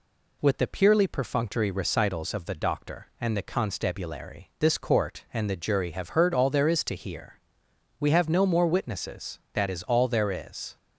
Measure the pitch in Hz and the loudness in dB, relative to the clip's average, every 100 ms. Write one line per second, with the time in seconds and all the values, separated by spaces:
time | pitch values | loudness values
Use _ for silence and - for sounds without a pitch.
0 | _ _ _ _ 143 - 127 - 196 214 | _ _ _ _ 0 2 -2 4 4 6
1 | 196 - 123 123 113 123 104 92 87 - | 2 0 -2 -2 -2 0 0 0 0 0
2 | 104 87 80 101 85 82 92 80 - 73 | 0 0 -4 -6 -6 -2 -2 -2 -8 -12
3 | - _ 117 104 - - 107 - 101 87 | -14 _ -2 -2 -2 -2 -2 -2 -4 -2
4 | 85 76 - 87 - _ 156 - - 127 | -6 -8 -10 -14 -18 _ 0 0 2 2
5 | 78 - _ 117 104 92 - 101 87 85 | 2 -6 _ -4 -2 -2 0 0 0 -4
6 | 85 160 175 143 131 139 147 170 - 87 | -2 2 2 2 2 2 2 0 -2 -6
7 | 101 85 - - _ _ _ _ _ _ | -6 -8 -12 -20 _ _ _ _ _ _
8 | 147 160 156 170 190 170 175 180 - 101 | 2 4 4 2 4 4 2 2 -2 -8
9 | - - - - _ - 98 87 - 120 | -8 -10 -14 -16 _ -2 -2 -2 0 2
10 | 127 117 104 87 - - - - _ | 4 2 0 -2 -6 -12 -14 -16 _